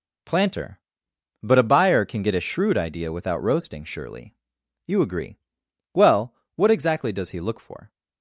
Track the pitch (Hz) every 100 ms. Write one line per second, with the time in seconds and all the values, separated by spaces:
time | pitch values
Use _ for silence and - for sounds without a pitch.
0 | _ _ - 175 196 98 69 95 _ _
1 | _ _ _ _ 107 127 113 143 190 139
2 | 101 113 101 95 - - 214 123 82 82
3 | 82 85 92 82 92 156 - 76 76 -
4 | 65 57 - _ _ _ _ _ - 202
5 | 113 87 73 - _ _ _ _ _ 175
6 | 196 104 123 _ _ - 208 214 156 156
7 | 120 98 90 87 92 - _ - - _
8 | _ _